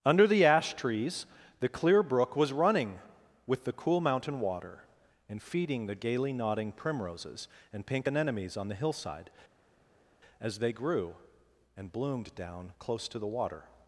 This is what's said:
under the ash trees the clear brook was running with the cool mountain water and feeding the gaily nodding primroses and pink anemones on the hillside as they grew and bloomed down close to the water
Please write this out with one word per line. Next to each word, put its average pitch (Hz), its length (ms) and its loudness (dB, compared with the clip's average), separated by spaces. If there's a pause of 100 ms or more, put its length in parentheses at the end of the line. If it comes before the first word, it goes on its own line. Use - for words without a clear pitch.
under 175 220 8
the 208 180 6
ash 151 300 6
trees 120 540 -4 (320)
the 127 100 0
clear 190 320 4
brook 127 340 2
was 143 160 4
running 139 480 2 (460)
with 127 200 0
the 123 80 -2
cool 175 280 0
mountain 139 380 0
water 90 460 -6 (440)
and 104 140 -10
feeding 147 420 -2
the 101 80 -6
gaily 123 400 -2
nodding 110 380 -2
primroses 92 760 -8 (240)
and 101 140 -10
pink 135 240 -2
anemones 135 500 -2
on 101 120 -4
the 104 80 -6
hillside 95 520 -6 (1120)
as 107 180 -6
they 117 140 0
grew 110 420 -4 (600)
and 98 160 -14
bloomed 123 420 -6
down 90 460 -12
close 117 280 -6
to 117 120 -10
the 107 60 -6
water 104 420 -6 (200)